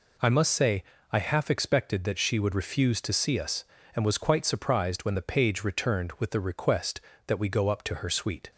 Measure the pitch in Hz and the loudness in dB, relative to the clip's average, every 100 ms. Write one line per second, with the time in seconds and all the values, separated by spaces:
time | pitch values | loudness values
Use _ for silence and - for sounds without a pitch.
0 | _ _ 120 127 160 - 131 98 - _ | _ _ 4 4 4 4 2 2 -4 _
1 | _ 110 - 151 - 147 - 139 - 101 | _ -2 2 0 0 -2 2 0 2 -2
2 | 95 98 - 113 101 95 - - 131 110 | -2 -2 0 0 0 0 -2 0 2 2
3 | - 101 - 117 80 - - - - - | -2 -2 0 -2 -2 -8 -10 -20 -8 0
4 | 107 - - 156 - - - 117 92 90 | 0 0 2 0 0 -4 0 0 0 -2
5 | 107 95 - 139 117 95 104 - 127 98 | -2 -2 -2 2 2 0 -4 -2 -2 -2
6 | 87 - 107 110 92 - - 101 - - | -4 -6 -4 -2 -4 -2 0 0 -2 -10
7 | - - - 101 101 104 101 101 - - | -16 -20 -6 -2 0 0 0 -2 -4 -6
8 | 90 - 107 80 - | -4 -4 -4 -6 -10